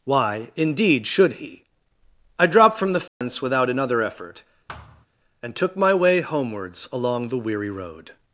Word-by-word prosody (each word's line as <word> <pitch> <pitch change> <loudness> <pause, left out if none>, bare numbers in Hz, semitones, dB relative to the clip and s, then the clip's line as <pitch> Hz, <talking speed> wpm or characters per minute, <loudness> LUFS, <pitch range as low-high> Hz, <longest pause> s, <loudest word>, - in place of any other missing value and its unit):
Why, 120 -5 -1
indeed, 160 - +2
should - - +4
he? - - -16 0.8
I 180 - +6
dropped 220 +4 +6
from 190 -1 -1
the 180 - +1
fence 125 -8 -7
without 130 -1 0
another 125 -2 -1
effort, 110 - -8 1.0
and 120 -1 -12
took 185 +1 -2
my 195 0 +4
way 180 -1 +4
homewards 110 - -6
along 120 -2 -4
the 130 - -4
weary 105 -3 -5
road. 85 -5 -13
130 Hz, 150 wpm, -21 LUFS, 110-180 Hz, 1.0 s, I